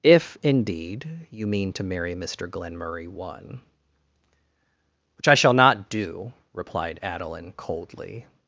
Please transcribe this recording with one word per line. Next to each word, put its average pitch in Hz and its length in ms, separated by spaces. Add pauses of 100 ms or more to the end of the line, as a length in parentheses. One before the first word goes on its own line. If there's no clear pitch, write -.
If, 160 380
indeed, 127 880
you 110 160
mean 101 280
to - 100
marry 87 320
Mister 90 320
Glenmurray, 85 600
one'" 92 540 (1600)
Which - 100
I 143 80
shall 139 180
not 127 360
do," 101 440 (200)
replied 82 480
Adeline 82 560
coldly. 92 680 (220)